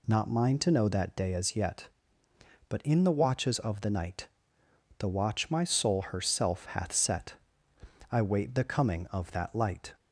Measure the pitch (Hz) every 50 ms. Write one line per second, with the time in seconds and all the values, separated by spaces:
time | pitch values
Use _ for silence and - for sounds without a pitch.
0 | _ - 110 110 104 110 117 120 120 127 135 143 - 175 170 123 107 104 95 98
1 | 90 87 - - 95 92 92 90 90 - - 110 101 85 - - - - _ _
2 | _ _ _ _ _ _ _ _ - - - _ - _ - 104 - 147 151 170
3 | 185 185 160 147 135 131 131 - - 135 117 - - 117 104 101 - 104 104 95
4 | 85 90 92 - - - _ _ _ _ _ _ _ _ _ _ _ _ - _
5 | - 98 92 98 101 107 104 - - - 160 165 175 - - - - 110 98 95
6 | 95 - - 90 - - - - 113 90 90 - - - - - 92 - - -
7 | - - 95 80 - - - _ _ _ _ _ _ _ _ _ - - _ _
8 | - - - 120 110 95 104 101 - - 123 135 127 - - - 139 113 85 85
9 | 87 - - 95 92 - - 90 85 - - 113 113 101 - - - - - _
10 | _ _